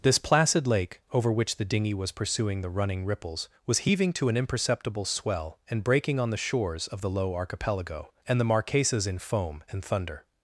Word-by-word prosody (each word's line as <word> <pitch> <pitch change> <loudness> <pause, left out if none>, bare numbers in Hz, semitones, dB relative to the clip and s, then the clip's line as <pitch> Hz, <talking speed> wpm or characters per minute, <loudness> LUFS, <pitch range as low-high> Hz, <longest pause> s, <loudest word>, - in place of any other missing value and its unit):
This 130 -1 +8
placid 155 +1 +5
lake, 100 -7 0
over 120 -2 +3
which 115 0 +1
the 110 - -3
dinghy 105 +1 0
was 95 -2 -3
pursuing 100 -1 -1
the 90 - -6
running 95 0 -2
ripples, 90 -5 -5 0.2
was 120 -2 +4
heaving 190 -2 +3
to 135 -6 +1
an 115 - +1
imperceptible 120 -4 -1
swell 90 -5 -2
and 110 -3 -2
breaking 140 +3 +3
on 120 -2 0
the 105 - -2
shores 90 -10 -1
of 100 - -10
the 100 - -2
Low 95 -1 -2
Archipelago, 90 -2 -5 0.2
and 125 -1 +2
the 120 - +3
Marquesas 115 0 +3
in 95 -2 -4
foam 90 -6 -4
and 95 - -8
thunder. 95 -6 -4
105 Hz, 195 wpm, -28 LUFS, 95-125 Hz, 0.2 s, This